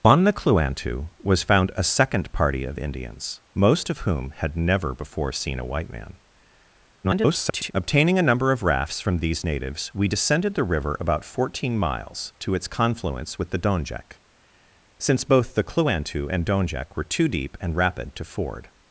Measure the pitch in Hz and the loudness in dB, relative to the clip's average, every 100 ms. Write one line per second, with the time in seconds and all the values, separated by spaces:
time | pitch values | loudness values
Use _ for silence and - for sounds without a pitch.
0 | - 170 190 202 165 95 71 67 60 62 | 8 8 6 2 4 4 2 -2 -6 -6
1 | 78 _ 95 92 - 98 92 - - - | -8 _ 0 0 4 4 4 0 -2 2
2 | 135 110 78 - 76 67 65 71 71 65 | 2 0 -4 0 0 0 -4 -6 -6 -6
3 | 60 60 - - _ 95 101 165 - 165 | -10 -12 -12 -14 _ 4 4 4 0 -4
4 | - 76 64 - 80 80 85 95 78 64 | -2 -2 -4 -4 -4 0 2 2 0 -6
5 | 73 - 69 - - 65 62 73 - 58 | -8 -4 -4 -4 -4 -4 -4 -6 -6 -12
6 | 53 - _ _ _ _ _ _ _ _ | -14 -18 _ _ _ _ _ _ _ _
7 | 92 90 117 - - - - 98 - 143 | -2 2 2 0 -4 -6 -4 -4 2 2
8 | 160 190 160 123 131 127 92 69 73 - | 4 4 4 2 2 2 2 2 0 -4
9 | - 87 82 80 85 71 65 71 - 95 | 0 0 0 -2 -2 -2 -4 -8 -8 -2
10 | 101 104 - 151 202 202 101 80 73 - | 0 0 0 0 0 -2 0 0 0 -2
11 | 82 76 - - 127 - 127 117 82 58 | 0 -2 -2 -4 -4 -2 -2 0 0 -2
12 | - - - _ - 92 - - 117 113 | -8 -12 -14 _ -2 -2 -2 0 0 0
13 | 85 65 73 - 87 90 104 92 73 57 | -4 -4 -8 -6 -4 0 0 0 -2 -8
14 | - - _ _ _ _ _ _ _ _ | -14 -20 _ _ _ _ _ _ _ _
15 | - 131 - 131 117 - - - 156 85 | 0 0 4 4 4 -2 0 0 2 0
16 | 73 73 71 90 85 98 87 65 67 - | -2 -4 -2 -2 0 0 0 -4 -6 -6
17 | 76 - 160 82 65 - 87 80 90 71 | -4 0 0 0 -6 -6 -4 0 0 0
18 | 69 - - - 73 52 - _ _ | -10 -10 -10 -6 -6 -6 -14 _ _